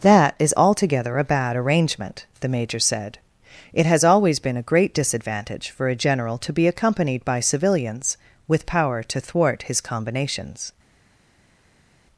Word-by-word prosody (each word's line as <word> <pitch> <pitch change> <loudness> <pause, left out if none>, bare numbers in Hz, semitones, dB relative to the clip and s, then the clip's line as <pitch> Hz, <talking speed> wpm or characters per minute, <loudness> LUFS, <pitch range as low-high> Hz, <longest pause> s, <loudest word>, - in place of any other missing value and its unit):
"That 195 -7 +7
is 155 0 +4
altogether 145 - +2
a - - +2
bad 135 -4 -1
arrangement," 145 +6 -1
the 130 - -4
major 115 -2 -4
said. 105 -3 0 0.5
"It 165 - +2
has 165 -1 +4
always 175 -4 +5
been 130 -2 -4
a 120 - -6
great 170 +9 +2
disadvantage 115 -7 -3
for 130 - -5
a 130 - -1
general 120 -3 -1
to 110 - -6
be 170 - +1
accompanied 175 - 0
by 125 -2 -2
civilians, 135 - 0 0.3
with 160 -1 0
power 145 -10 -1
to 135 - -5
thwart 150 0 -1
his 125 - +1
combinations. 120 +4 -6
135 Hz, 150 wpm, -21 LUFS, 120-165 Hz, 0.5 s, That